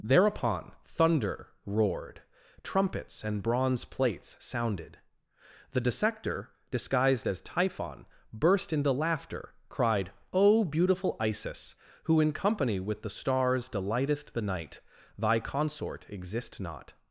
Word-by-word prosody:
Thereupon 180 - +3
thunder 165 - +1
roared, 100 -2 -1 0.4
trumpets 195 0 -1
and 105 -1 -3
bronze 125 +2 +1
plates 125 -8 -2
sounded; 115 -8 -3 0.7
the 130 - +1
dissector 215 - 0 0.2
disguised 130 0 +2
as 95 - -1
Typhon 180 +1 -2 0.3
burst 180 - +3
into 145 -2 +2
laughter, 155 +4 -2
cried, 105 -6 +1 0.2
"O 205 +4 +6
beautiful 180 +3 +1
Isis, 110 -1 -1 0.3
who 160 -1 +5
in 155 0 +4
company 145 - +1
with 105 +3 -4
the 110 - -5
stars 130 +2 +1
delightest 125 +8 -1
the 115 - -2
night, 95 -8 -5 0.4
thy 115 +2 +3
consort 150 +5 -3
exist 105 +4 -5
not. 80 -6 -9
130 Hz, 115 wpm, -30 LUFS, 110-160 Hz, 0.7 s, O